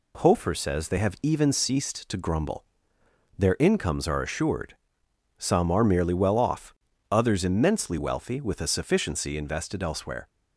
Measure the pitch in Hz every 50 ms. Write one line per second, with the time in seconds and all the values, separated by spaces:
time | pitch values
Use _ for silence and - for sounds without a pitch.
0 | _ _ _ - - 160 - - - - 80 - - 80 71 78 85 - 92 90
1 | 107 104 92 - - 151 156 147 151 143 131 - - - 131 139 - - - -
2 | - _ - 95 82 90 80 78 76 69 - - _ _ _ _ _ _ _ _
3 | _ _ _ _ _ _ _ - 101 95 92 - 151 190 226 196 - 90 76 71
4 | 69 80 71 69 65 - - - 156 156 107 58 - - - _ _ _ _ _
5 | _ _ _ _ _ _ _ _ - - 101 87 87 85 87 101 120 107 90 87
6 | 87 85 90 90 98 95 104 117 123 92 - - - - _ _ _ _ _ _
7 | _ _ 101 110 117 120 104 90 92 90 92 104 135 190 220 208 - - 85 78
8 | 71 65 64 64 - - 120 139 143 104 85 - 80 78 - 90 - - 185 190
9 | - - 71 - - 71 73 76 76 71 76 78 - - - 92 92 80 78 -
10 | - - 62 60 - _ _ _ _ _ _